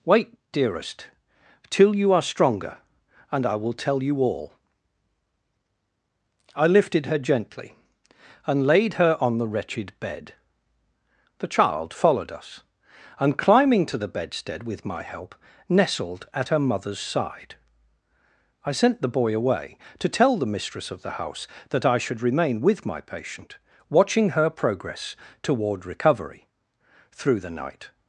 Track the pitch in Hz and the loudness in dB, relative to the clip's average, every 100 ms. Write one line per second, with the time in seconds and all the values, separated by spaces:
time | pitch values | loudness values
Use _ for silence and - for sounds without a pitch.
0 | - 220 190 _ _ 147 123 82 - - | 4 2 2 _ _ -2 0 -2 -10 -16
1 | - _ _ _ _ _ _ - 202 202 | -20 _ _ _ _ _ _ 6 6 6
2 | 202 180 143 - 151 101 90 - _ _ | 4 2 2 2 2 2 -6 -12 _ _
3 | _ _ _ 147 123 107 113 120 - 139 | _ _ _ -2 -2 -2 -4 -4 -2 -2
4 | 135 143 123 76 76 _ _ _ _ _ | 0 0 0 0 -10 _ _ _ _ _
5 | _ _ _ _ _ _ _ _ _ _ | _ _ _ _ _ _ _ _ _ _
6 | _ _ _ _ _ - 160 202 185 170 | _ _ _ _ _ 0 4 4 4 -2
7 | 131 156 131 131 101 - - - _ _ | 0 -2 2 0 0 -12 -16 -20 _ _
8 | _ _ - - - 139 135 175 220 - | _ _ -20 -10 -2 2 4 4 4 2
9 | 170 156 127 117 113 104 - - 95 _ | 2 4 2 0 -2 -4 -6 -8 -8 _
10 | 101 71 - - _ _ _ _ _ _ | -10 -10 -14 -20 _ _ _ _ _ _
11 | _ _ _ _ 180 - 151 78 82 - | _ _ _ _ -2 2 2 0 -8 2
12 | 170 123 85 - - - _ _ _ - | 2 2 -2 -12 -14 -20 _ _ _ -20
13 | - - 143 143 - 226 277 226 156 123 | -20 -2 0 2 4 6 6 2 2 -2
14 | 101 - 85 - - 85 117 98 101 82 | -4 -6 -8 -10 -10 -10 -8 -8 -8 -10
15 | - 82 82 - _ _ _ 185 185 - | -10 -12 -14 -20 _ _ _ 2 2 -2
16 | 90 92 - 139 131 156 135 98 101 101 | -6 -8 -10 -6 -2 0 0 -2 -4 -10
17 | - 139 90 - - - _ _ _ _ | -6 -4 -4 -10 -20 -20 _ _ _ _
18 | _ _ _ _ _ _ - 139 247 - | _ _ _ _ _ _ -8 2 2 2
19 | 127 131 117 110 127 98 71 - - - | -2 0 0 0 0 -2 -4 -18 -20 -6
20 | 175 - 262 226 120 98 - 95 - 90 | -6 2 2 4 -2 -4 -8 -12 -12 -10
21 | - - 80 - - - - 135 135 123 | -10 -8 -10 -12 -16 -20 -6 0 2 2
22 | - 117 123 139 165 110 151 208 - 76 | -2 -2 0 0 0 0 0 0 -6 -10
23 | - 87 - - - - _ _ _ 147 | -10 -14 -12 -16 -18 -20 _ _ _ 2
24 | 196 226 208 151 156 - 131 98 87 - | 4 2 0 2 -2 0 -2 -2 -8 -12
25 | - - - _ - 127 104 98 92 90 | -14 -16 -20 _ -4 -2 -2 -6 -8 0
26 | 156 117 78 - _ _ _ _ _ _ | 2 2 -6 -14 _ _ _ _ _ _
27 | _ - 147 110 87 80 69 - - _ | _ -4 0 0 -2 -10 -12 -12 -20 _